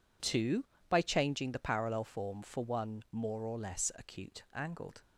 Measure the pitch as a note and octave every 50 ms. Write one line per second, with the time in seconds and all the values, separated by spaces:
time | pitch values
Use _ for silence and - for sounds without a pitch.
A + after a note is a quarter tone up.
0 | _ _ _ _ - - - A#2+ A2 A#2+ D#3+ B3 - _ _ _ - _ F3+ E3+
1 | E3+ - - E3 C#3+ C#3+ C#3 - C3+ C3 B2 B2+ - - A#2+ G#2+ A2 A2+ A2+ A2
2 | A2 - - A2+ G2+ G2+ G2 G2+ G#2 - - C3 A#2+ A#2 A#2+ A#2 A2 A2 A2 G#2+
3 | G#2+ _ - A2+ A2+ A2 A2 A2 A2 A2+ A#2 A#2 A2 F#2+ F2+ - - - - -
4 | - - - - F#2+ - _ - - _ - - C#3+ E3 E3+ - - - - -
5 | - _ _